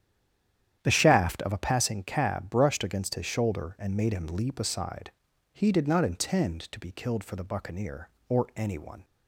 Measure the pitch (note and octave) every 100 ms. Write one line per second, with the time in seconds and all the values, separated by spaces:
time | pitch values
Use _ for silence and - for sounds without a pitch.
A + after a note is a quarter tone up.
0 | _ _ _ _ _ _ _ _ - -
1 | D#3 B2 F2 - G2+ G2+ - C3 - G#2+
2 | F#2 - A#2+ F#2+ F#2+ A#2 C#3+ - G2 G2
3 | F#2+ - F2+ - A#2 F#2 E2 - G2+ G2
4 | A2 F#2+ D#2+ F2 B2 B2+ G#2+ - F2 -
5 | - _ _ _ _ - G#3 F#3+ C#3+ E3+
6 | C3 F2 - F#3+ A#2 E2 - - F2 -
7 | B2 A2+ - F#2+ F2+ G2+ - F2 F#2 C#2
8 | - _ _ B2 A#2+ - G#2+ E2 - -
9 | - _